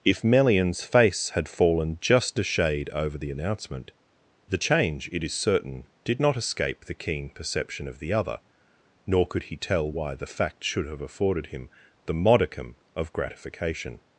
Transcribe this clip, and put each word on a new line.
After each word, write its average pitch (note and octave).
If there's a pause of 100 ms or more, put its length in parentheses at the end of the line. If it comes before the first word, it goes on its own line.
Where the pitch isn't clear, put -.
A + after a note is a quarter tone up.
If F#2+
Melian's A2
face -
had E2
fallen E2
just -
a G2+
shade D2+
over D2+
the C#2+
announcement, C#2 (560)
the F#2
change, F2
it E2+
is D#2
certain, C2+ (180)
did B2
not D3
escape -
the -
keen C#2+
perception -
of C2+
the D#2
other, E2+ (680)
nor F#2
could -
he -
tell D#2
why D2+
the C#2
fact -
should F2+
have D2
afforded E2
him B1+ (380)
the E2
modicum E2 (200)
of E2
gratification. C#2 (180)